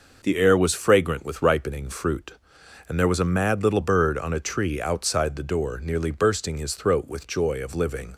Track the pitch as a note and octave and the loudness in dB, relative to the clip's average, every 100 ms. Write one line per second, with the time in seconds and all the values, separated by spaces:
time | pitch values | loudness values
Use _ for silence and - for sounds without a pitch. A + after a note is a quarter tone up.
0 | _ - - F2 F#2+ F#2+ F2 - - G2+ | _ -6 -2 4 6 6 4 0 6 6
1 | D#2+ D2 D2 D#2 E2+ D#2 D2 C#2+ C2+ - | 4 -6 -6 0 2 2 -2 -8 -10 -4
2 | E2+ C#2+ - - _ _ - - - E2+ | -2 -2 -6 -20 _ _ -20 -20 -6 0
3 | F2+ F2+ F2 F#2 G2+ G#2+ G#2 G#2 D#2+ F#2 | 0 2 0 2 0 2 2 2 2 2
4 | D#2+ D2 E2 D#2+ - - F#2 C#2+ B1+ E2+ | 2 0 -4 -4 -4 -4 -2 -2 -4 -4
5 | - F2 D#2 C#2+ C#2+ F2 C#2+ B1 D#2+ E2 | -2 -2 -2 -4 -4 -4 -2 -6 -4 -2
6 | D#2+ D2 G#2+ G#2 - D#2 D2 - G2+ E2 | -4 2 2 2 -6 -6 -8 -4 0 0
7 | - E2+ - F#2 E2 C#2 C2 E2 E2 C#2 | -2 -14 -8 -2 -2 -2 -6 -4 -4 -4
8 | A#1+ | -12